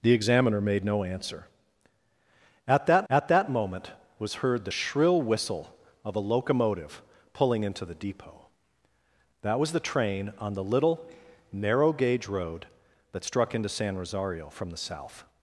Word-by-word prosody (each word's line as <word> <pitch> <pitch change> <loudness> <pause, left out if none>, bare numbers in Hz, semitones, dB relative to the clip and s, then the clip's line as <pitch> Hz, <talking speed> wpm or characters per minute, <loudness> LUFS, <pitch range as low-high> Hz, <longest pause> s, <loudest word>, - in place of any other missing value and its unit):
The 115 - +5
examiner 120 -1 +5
made 100 -1 +1
no 105 0 0
answer. 95 0 -7 1.2
At 135 +2 +4
that 180 +3 +6
at 140 +6 +3
that 175 -3 +5
moment 100 -7 -3 0.3
was 105 -1 -5
heard 125 -3 0
the - - -6
shrill 170 +4 +3
whistle 110 -5 -2 0.3
of 105 -1 -7
a 105 - 0
locomotive 110 - 0 0.3
pulling 120 -6 +2
into 100 -2 -5
the 85 -2 -12
depot. 100 +4 -12 0.9
That 110 +5 0
was 155 +1 +1
the 165 - +1
train 100 -6 -2
on 105 -1 -5
the 95 - -4
little, 160 +10 +2 0.4
narrow 115 +11 +3
gauge 125 -5 +1
road 90 -4 -6 0.4
that - - -9
struck - - 0
into 110 -3 -2
San 100 -1 -3
Rosario 90 -4 -5
from - - -9
the 85 - -12
south. - - -9
105 Hz, 155 wpm, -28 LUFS, 100-130 Hz, 1.2 s, that